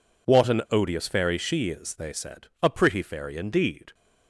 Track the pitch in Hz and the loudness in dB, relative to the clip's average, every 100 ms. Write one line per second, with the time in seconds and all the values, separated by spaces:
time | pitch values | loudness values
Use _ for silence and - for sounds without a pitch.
0 | _ _ - 127 123 113 - 107 95 82 | _ _ 6 6 6 0 2 0 0 -4
1 | - 101 87 87 - 165 98 78 - - | -2 0 0 -2 -4 -4 -4 -6 -12 -10
2 | 78 71 - - - _ 165 - 180 95 | -10 -10 -12 -16 -20 _ -2 2 0 0
3 | - 78 71 76 104 175 139 73 - _ | -6 -10 -8 -8 -4 -2 -2 -4 -20 _
4 | _ _ | _ _